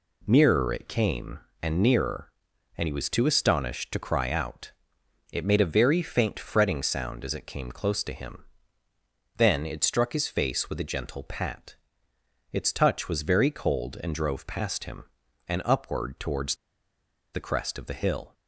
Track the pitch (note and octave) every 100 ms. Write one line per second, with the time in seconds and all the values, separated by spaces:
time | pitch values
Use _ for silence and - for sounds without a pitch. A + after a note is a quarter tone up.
0 | _ _ - B2+ D3 D#2 B1+ A#1 - -
1 | G#2+ B1 G#1+ A1+ _ _ E2 E2 A2+ A#2+
2 | B1+ G1+ - _ _ _ _ - E2 C#2+
3 | - - C3 - - D#2+ B1 - - -
4 | - D2+ B1+ D#2+ A#1+ - - _ _ _
5 | _ _ _ E2+ F2 G2+ F2+ G#2 B2 F3
6 | - - A2 - - G#2+ G#2 D2+ - -
7 | B1 A1+ C2+ D2 - D2 B1+ - G2 G#2
8 | - C2 B1 - - _ _ _ _ _
9 | _ _ _ - A2+ D2 D#2 D#2 - -
10 | A#2+ D3+ - - C#2 - - D#2 D#2+ C#2
11 | B1 C#2 - - F#2+ - - - _ _
12 | _ _ _ _ _ G2 - - D3+ -
13 | - D#2 D2 F#2 C#3 - - C2+ B1 -
14 | E2+ D2+ D2+ C#2 - - G2 - - G#1
15 | - _ _ _ - F2 F#2+ C3 - C2
16 | B1 C2+ - C#2+ C#2+ - _ _ _ _
17 | _ _ _ - - C2 - - C2 C2+
18 | G2 C#2 - _